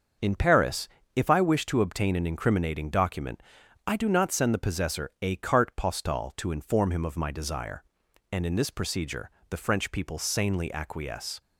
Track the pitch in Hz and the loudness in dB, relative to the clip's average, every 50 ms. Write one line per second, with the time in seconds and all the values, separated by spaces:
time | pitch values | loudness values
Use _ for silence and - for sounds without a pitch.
0 | _ _ _ _ - 101 98 - - 170 165 127 76 64 - - - - _ _ | _ _ _ _ -2 -2 2 2 6 8 8 8 6 4 0 -6 -8 -10 _ _
1 | _ _ _ 131 127 - 151 185 190 165 156 143 - - - 123 104 87 - - | _ _ _ 0 4 4 4 4 6 4 2 2 0 0 2 2 2 2 2 0
2 | 107 98 92 87 87 82 82 - - 120 107 92 85 80 78 78 78 76 76 98 | 0 2 2 2 0 -2 -2 0 2 2 2 4 2 0 -2 -4 -6 -2 2 2
3 | 92 90 - 80 71 64 58 _ - - - - - _ _ _ _ - 214 208 | 2 2 0 -6 -8 -8 -10 _ -16 -20 -20 -20 -20 _ _ _ _ -6 -2 -2
4 | 226 214 185 180 190 185 - - 135 120 113 101 - 107 85 87 87 82 - - | 0 2 4 2 2 2 0 0 2 2 2 2 0 -2 -2 0 -2 -2 -2 -6
5 | 71 - _ _ - 95 95 - - - - 127 120 - _ - - 92 - - | -8 -8 _ _ -2 -2 -2 -4 -2 2 4 4 4 2 _ -2 -2 -2 -2 -2
6 | - 82 71 62 57 67 - - - 90 80 73 - - 117 107 101 92 87 82 | -4 -2 -2 -2 -4 -8 -10 -6 -4 -4 -4 -4 -2 0 2 2 2 2 0 0
7 | 82 80 - 82 78 76 69 80 78 80 80 65 60 52 50 - _ _ _ _ | -2 -4 -4 -4 -4 -4 -4 -6 -6 -6 -6 -6 -6 -8 -10 -12 _ _ _ _
8 | _ _ _ _ _ _ - 92 87 87 87 101 143 - _ - 92 - - 92 | _ _ _ _ _ _ -4 -2 0 0 0 0 0 -2 _ -6 -6 -4 -2 -4
9 | 82 69 - 60 52 - _ _ _ _ 95 - - - 107 98 - - - 101 | -4 -4 -6 -10 -10 -12 _ _ _ _ -10 -6 -2 0 0 0 -2 -4 -6 -6
10 | 92 - 80 78 - - - 113 104 101 98 90 85 78 - 76 78 - - 82 | -6 -6 -6 -6 -4 -4 -2 0 0 0 0 -2 -2 -4 -6 -8 -8 -8 -8 -8
11 | 73 67 57 - - - - - _ _ _ | -8 -8 -8 -10 -10 -12 -12 -12 _ _ _